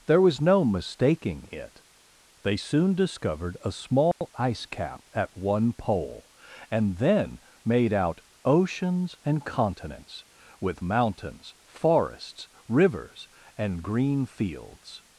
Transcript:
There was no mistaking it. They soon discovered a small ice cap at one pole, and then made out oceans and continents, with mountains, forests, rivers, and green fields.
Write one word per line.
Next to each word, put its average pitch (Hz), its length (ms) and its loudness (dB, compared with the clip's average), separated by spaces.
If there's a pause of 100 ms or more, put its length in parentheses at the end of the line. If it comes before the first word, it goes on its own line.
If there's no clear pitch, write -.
There 165 140 6
was 170 200 4
no 180 240 6
mistaking 104 840 0
it. - 320 -14 (600)
They 101 140 2
soon 175 380 2
discovered 90 680 -4
a 101 80 -2
small 160 640 0
ice 123 300 -4
cap - 380 -10 (100)
at 98 240 -4
one 104 360 0
pole, 73 580 -4 (400)
and 104 260 0
then 95 420 0 (260)
made 117 260 2
out 90 300 0 (240)
oceans 180 800 0
and 147 180 0
continents, 80 800 -4 (380)
with 92 220 -2
mountains, 101 840 -2
forests, - 840 -2 (180)
rivers, 117 600 0 (280)
and 95 260 -4
green 131 420 0
fields. - 800 -10 (140)